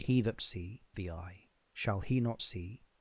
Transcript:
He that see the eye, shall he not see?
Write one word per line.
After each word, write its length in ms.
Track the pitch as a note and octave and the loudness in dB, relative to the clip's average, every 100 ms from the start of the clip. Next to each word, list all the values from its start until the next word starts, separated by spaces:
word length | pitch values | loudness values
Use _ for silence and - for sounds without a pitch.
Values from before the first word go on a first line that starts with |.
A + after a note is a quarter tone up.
He 200 | - B2+ | 4 4
that 200 | A2+ - | 4 0
see 460 | - F#2 F2 A2+ _ | -2 -2 -8 -12 _
the 200 | - F2+ | -8 -6
eye, 400 | E2 F2+ F2+ _ _ _ | -6 -10 -14 _ _ _
shall 260 | - - G2 | -4 0 0
he 180 | - B2+ | 2 2
not 240 | A#2 A2+ | 2 0
see? 460 | - F2+ F2 A#2+ _ _ | -2 -2 -8 -10 _ _